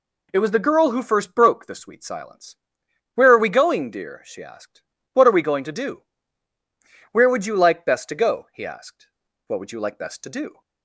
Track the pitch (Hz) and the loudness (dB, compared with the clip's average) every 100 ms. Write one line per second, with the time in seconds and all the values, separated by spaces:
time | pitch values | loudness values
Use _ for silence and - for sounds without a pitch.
0 | _ _ _ 190 214 214 285 311 320 233 | _ _ _ -2 0 0 0 2 2 0
1 | - 208 - - 233 - - 95 - 80 | -2 -2 -2 2 2 2 -10 -16 -16 -20
2 | - 85 65 _ - - _ _ _ _ | -12 -12 -14 _ -20 -20 _ _ _ _
3 | _ - 262 240 214 208 339 240 127 98 | _ 2 6 6 4 2 2 0 -6 -10
4 | 78 65 - - 73 55 - _ _ _ | -12 -16 -20 -18 -18 -20 -20 _ _ _
5 | _ 254 254 190 151 143 135 156 277 - | _ 4 4 4 0 -4 -6 -10 -10 -12
6 | _ _ _ _ _ _ _ _ _ _ | _ _ _ _ _ _ _ _ _ _
7 | _ 214 254 247 190 208 175 165 - 127 | _ 2 2 2 -4 2 2 2 -2 -2
8 | - 151 226 95 - - 92 64 - _ | -4 -2 -2 -2 -10 -14 -14 -14 -20 _
9 | _ _ _ _ _ 104 95 117 104 _ | _ _ _ _ _ -8 -8 -8 -8 _
10 | 92 - - 185 302 _ _ _ | -14 -12 -14 -12 -12 _ _ _